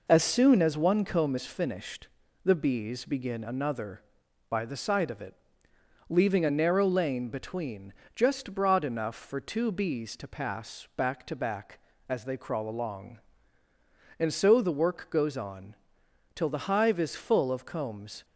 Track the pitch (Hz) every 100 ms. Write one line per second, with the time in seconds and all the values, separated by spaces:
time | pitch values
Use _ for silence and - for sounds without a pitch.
0 | - 240 - - 269 226 160 151 170 214
1 | 196 175 151 127 - - 156 95 - -
2 | - _ _ _ 185 175 143 120 107 123
3 | - 139 123 117 110 127 143 123 104 92
4 | _ _ _ _ _ 113 113 139 - 202
5 | 151 104 98 _ _ _ _ _ _ _
6 | - 170 196 185 156 147 165 190 196 180
7 | 165 127 123 131 - 185 147 104 98 -
8 | - - 247 277 - 190 196 190 147 117
9 | 110 - - 139 - 220 240 180 190 127
10 | 110 - 139 - 131 104 113 - - -
11 | 127 135 - 135 123 101 - - _ _
12 | - 127 117 131 - 117 110 113 117 98
13 | 101 113 _ _ _ _ _ _ _ _
14 | - - 160 - 196 240 185 143 170 175
15 | - 160 151 131 101 95 95 113 _ _
16 | _ _ _ - 156 139 - 196 226 175
17 | 160 - - 214 131 127 - 170 131 104
18 | 107 - _